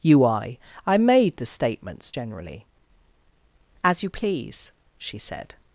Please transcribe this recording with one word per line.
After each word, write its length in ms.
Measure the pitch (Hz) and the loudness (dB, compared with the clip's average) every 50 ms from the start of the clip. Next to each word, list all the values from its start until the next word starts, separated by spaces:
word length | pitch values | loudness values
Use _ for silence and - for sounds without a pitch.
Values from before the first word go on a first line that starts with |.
| - | 6
u 220 | 160 151 139 127 | 6 6 8 6
I 320 | 117 110 104 110 - 123 _ - - - - _ | 4 2 -2 -6 -8 -14 _ -20 -20 -20 -8 _
I 120 | 196 190 | 0 2
made 400 | 208 226 240 254 262 240 180 - | 4 4 6 6 6 4 2 0
the 80 | - 120 | -2 -4
statements 640 | - - - - 120 113 _ - 95 - - - - | -2 -2 0 -2 -2 -4 _ -12 -16 -12 -6 -6 -6
generally."" 560 | - 139 120 113 104 90 85 82 71 98 _ _ _ _ _ _ _ _ _ _ _ _ _ _ _ _ _ _ _ _ _ _ _ _ - | -6 -6 -10 -10 -10 -12 -14 -14 -16 -18 _ _ _ _ _ _ _ _ _ _ _ _ _ _ _ _ _ _ _ _ _ _ _ _ 0
As 180 | 180 180 - | 0 0 0
you 80 | - 190 | -4 -8
please," 640 | - - 233 208 190 139 110 107 98 - - - _ _ _ _ _ | -6 -4 -4 -4 -4 -4 -6 -6 -6 -6 -6 -6 _ _ _ _ _
she 220 | _ - - - 104 | _ -14 -12 -8 -6
said. 380 | - - - 71 - _ - _ _ _ | -6 -6 -6 -8 -12 _ -20 _ _ _